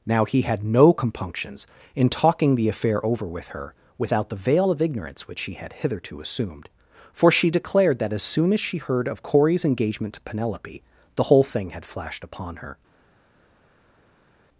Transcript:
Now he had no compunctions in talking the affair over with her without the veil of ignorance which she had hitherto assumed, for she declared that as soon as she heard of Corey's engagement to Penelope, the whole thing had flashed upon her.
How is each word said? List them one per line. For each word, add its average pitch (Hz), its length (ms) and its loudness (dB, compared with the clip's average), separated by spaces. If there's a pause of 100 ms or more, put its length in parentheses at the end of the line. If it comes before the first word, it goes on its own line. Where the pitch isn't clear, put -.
Now 113 200 2
he 131 160 0
had 107 220 -4
no 123 300 8
compunctions - 720 -8 (280)
in 131 140 2
talking 156 460 2
the 110 140 0
affair 107 360 -2
over 110 220 -2
with 85 220 -10
her 71 240 -12 (240)
without 110 320 -2
the 107 60 -8
veil 151 360 2
of 147 100 -2
ignorance 110 460 -4
which - 120 -10
she - 140 -8
had - 200 -14
hitherto 107 460 -6
assumed, 80 500 -6 (440)
for 170 180 6
she 170 200 2
declared 170 480 2
that 107 140 -2
as 104 100 -2
soon 170 280 2
as 208 80 0
she - 180 -6
heard 127 300 -2
of 131 140 -8
Corey's 156 440 2
engagement 110 500 0
to - 60 -20
Penelope, 107 600 -8 (340)
the 127 60 2
whole 135 200 8
thing 98 280 -4
had 82 140 -14
flashed - 380 -12
upon 87 340 -12
her. 69 200 -14 (1800)